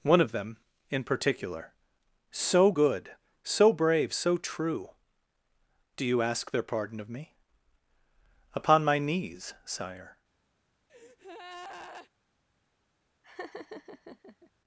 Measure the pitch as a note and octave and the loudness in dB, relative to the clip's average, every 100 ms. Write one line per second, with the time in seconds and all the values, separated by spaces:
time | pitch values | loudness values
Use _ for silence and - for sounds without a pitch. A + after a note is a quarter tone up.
0 | C#3 F3 B2+ G#2+ G2+ A2+ _ _ _ C3+ | 6 6 6 -2 -6 -14 _ _ _ -6
1 | B2 C3+ C#3+ B2 G2 E2 - _ _ _ | -2 0 0 0 -6 -8 -12 _ _ _
2 | _ _ _ - - F3+ G3 D3+ D3 G2 | _ _ _ -8 2 6 6 6 2 2
3 | - - _ _ - - G#3+ E3 D#3+ D#3+ | -8 -20 _ _ -8 6 6 6 2 2
4 | B2 - F3 F3 - - D#3+ C3 F2+ _ | 0 -2 0 0 -4 -6 -4 -4 -8 _
5 | _ _ _ _ _ _ _ _ _ - | _ _ _ _ _ _ _ _ _ -6
6 | B2+ B2 A#2 A#2 - B2+ - A2+ G#2+ A2 | 0 2 2 -2 -4 -4 -2 -4 -4 -8
7 | G#2+ A#2+ D#3 _ _ _ _ _ _ _ | -10 -12 -14 _ _ _ _ _ _ _
8 | _ _ _ _ _ - - D#3 D3+ D3 | _ _ _ _ _ -4 4 6 6 0
9 | D3 F3+ G#2+ F2+ - - - - F#2 F#2 | 0 -2 -4 -12 -16 -16 -14 -10 -10 -10
10 | F#2+ - _ _ _ _ _ _ _ A#4+ | -18 -20 _ _ _ _ _ _ _ -20
11 | A#4 B4 F#4+ F4 F4+ F4 F4+ F#4 - - | -20 -20 -20 -18 -16 -14 -14 -14 -16 -16
12 | - _ _ _ _ _ _ _ _ _ | -20 _ _ _ _ _ _ _ _ _
13 | _ _ _ - F4 B4+ - D#4 - - | _ _ _ -16 -14 -14 -16 -18 -18 -20
14 | - - B3+ G#3 E4+ _ | -20 -20 -20 -20 -20 _